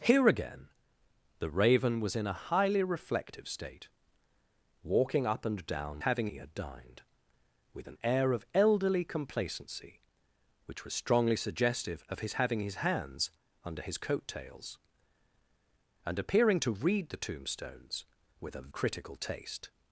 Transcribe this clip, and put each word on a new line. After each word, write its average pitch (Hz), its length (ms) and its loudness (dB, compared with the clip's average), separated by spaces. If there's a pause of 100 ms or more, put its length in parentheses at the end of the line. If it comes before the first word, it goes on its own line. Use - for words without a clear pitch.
Here 262 240 8
again, 87 420 0 (680)
the 80 140 -2
raven 117 480 6
was 104 160 -2
in 107 100 0
a 95 160 -4
highly 196 400 2
reflective - 680 -4
state; - 400 -10 (920)
walking 123 460 2
up 107 180 -2
and 107 220 0
down 76 340 -4
having 117 280 0
he 101 120 -6
had 71 180 -14
dined, 67 480 -10 (680)
with 69 140 -12
an 69 140 -16
air 131 300 2
of 117 220 -2
elderly 190 500 6
complacency - 960 -6 (640)
which - 220 -12
was - 80 -8
strongly 117 420 4
suggestive 107 720 -2
of 92 120 -6
his 110 140 -6
having 120 280 0
his 101 140 -4
hands 92 560 -2 (340)
under 82 160 -6
his 82 160 -8
coat - 320 -4
tails; 65 480 -12 (1300)
and 90 120 -2
appearing 196 440 4
to 120 100 0
read 160 380 0
the - 140 -8
tombstones 65 800 -8 (340)
with 80 160 -8
a 69 160 -10
critical - 440 -4
taste. - 540 -10 (220)